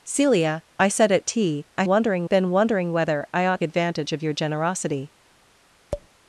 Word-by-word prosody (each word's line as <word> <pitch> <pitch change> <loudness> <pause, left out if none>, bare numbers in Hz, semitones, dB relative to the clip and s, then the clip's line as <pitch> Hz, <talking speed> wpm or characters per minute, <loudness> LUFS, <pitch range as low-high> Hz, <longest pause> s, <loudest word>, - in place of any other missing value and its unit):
"Celia," 165 - +1 0.2
I 190 - +6
said 205 +1 +3
at 185 - +2
tea, 160 -10 -1
"I 190 - +2
wondering 190 -2 +1
been 185 -1 +2
wondering 190 -2 +1
whether 160 -3 -1
I 180 +3 0
ought 185 0 0
advantage 170 -1 -2
of 160 0 -5
your 155 - -1
generosity." 155 -1 -3
175 Hz, 155 wpm, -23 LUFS, 155-190 Hz, 0.2 s, I